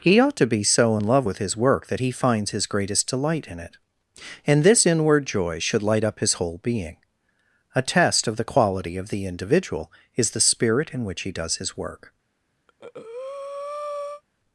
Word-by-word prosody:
He 185 +6 +6
ought 280 +3 +3
to 140 - +3
be 115 -3 -1
so 110 +1 +4
in 105 - -2
love 130 +4 +2
with 95 - -5
his 95 -2 -3
work 130 +4 +1
that - - -5
he 130 0 -2
finds 120 -6 -1
his 105 -4 -2
greatest 100 -1 -1
delight 145 +3 -3
in 85 -2 -14
it; 85 - -17 0.7
and 150 +2 +3
this 210 -1 +8
inward 155 -4 +3
joy 85 -9 -4
should 110 +2 -1
light 110 +1 +1
up 105 - -2
his 110 -2 +3
whole 85 -1 -6
being. 115 -8 -6 0.8
A - - +2
test - - +3
of 110 -2 -4
the 115 - -6
quality 95 -3 0
of 95 +2 -9
the 100 -3 -6
individual 90 -2 -3 0.2
is - - +1
the - - -6
spirit 120 +7 +3
in 125 -2 -6
which 95 -4 -8
he 95 - -7
does 80 -2 -4
his 95 -1 -7
work. - - -12
110 Hz, 185 wpm, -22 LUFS, 95-135 Hz, 0.8 s, this